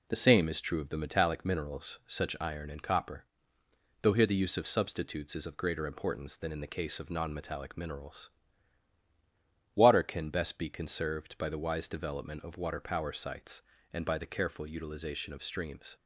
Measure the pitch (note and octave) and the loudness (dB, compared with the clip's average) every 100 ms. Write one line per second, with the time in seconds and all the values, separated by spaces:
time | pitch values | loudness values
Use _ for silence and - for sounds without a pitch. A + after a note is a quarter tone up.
0 | _ - - A2+ D#2+ D#2 - E2 D2 D#2 | _ 6 8 8 6 -2 0 -2 -2 -4
1 | D2+ G2 E2+ D#2+ F#2+ F2 D2 C#2+ - - | 0 4 4 2 -2 -2 -2 -8 -10 -14
2 | - - F2+ - D#2+ E2+ D2 D2+ - F2+ | -6 -2 -2 -2 -4 -4 -8 -8 0 0
3 | - C#2+ _ _ _ _ _ _ _ _ | 0 -12 _ _ _ _ _ _ _ _
4 | A2 G#2 G#2+ G2+ F#2 - - - G#2 - | 4 6 4 4 2 2 2 2 0 -4
5 | E2 D2+ D2 D#2+ D#2+ D2 F2+ D#2+ D2+ D2 | -4 -6 -4 -4 -4 -2 -2 -2 -4 -2
6 | F#2 - - - E2 D#2 D2 - D#2 - | -4 -4 -8 -6 -6 -6 -6 -4 -2 -4
7 | D#2 E2 D#2+ D2+ - C#2+ C#2+ - E2 C#2+ | -4 -4 -2 -4 -6 -8 -8 -8 -6 -8
8 | C#2 - - _ _ _ _ _ _ _ | -10 -14 -18 _ _ _ _ _ _ _
9 | _ _ _ _ _ _ _ - A#2 G#2 | _ _ _ _ _ _ _ 8 10 10
10 | - E2+ D#2 F2 E2+ - D#2 - D#2 - | 4 -4 -2 0 0 -2 -6 -4 -2 0
11 | D#2+ D#2 - - E2 D#2 D#2+ E2 - E2 | -2 -4 -8 -6 -4 -2 -2 -2 -2 -4
12 | D#2 C#2+ - D#2 E2+ E2+ E2+ - - E2+ | -4 -6 -6 -10 -10 -6 -4 -4 -2 -2
13 | D2+ - - - - - _ _ _ E2+ | -2 -4 -4 -6 -10 -12 _ _ _ -4
14 | E2 D#2+ - - F2 - D#2 D#2+ D#2 D2+ | -2 -2 -4 -2 -2 -2 -8 -6 -6 -6
15 | D#2 C#2+ - C#2+ - - D#2+ C#2 - - | -6 -6 -8 -6 -6 -4 -6 -10 -14 -18